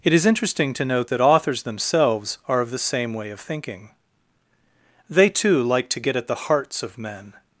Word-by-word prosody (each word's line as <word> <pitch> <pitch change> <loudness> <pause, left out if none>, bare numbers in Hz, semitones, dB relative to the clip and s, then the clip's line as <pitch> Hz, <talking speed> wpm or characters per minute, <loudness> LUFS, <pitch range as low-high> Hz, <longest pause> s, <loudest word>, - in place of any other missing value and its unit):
It 170 -3 +3
is 170 +2 +5
interesting 215 - +1
to 140 - -3
note 125 -2 -1
that 125 -2 -2
authors 145 -3 +4
themselves 110 - 0
are 130 -1 +2
of 120 -1 -3
the 130 - -5
same 120 -4 -2
way 110 -1 -8
of 105 -1 -13
thinking. 125 - -10 1.2
They, 190 +4 +6
too, 195 -6 +2
like 125 +1 0
to - - -1
get 135 - -2
at 120 -1 -4
the - - -6
hearts 150 -3 0
of - - -11
men. 105 -3 -13
125 Hz, 195 wpm, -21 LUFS, 115-155 Hz, 1.2 s, They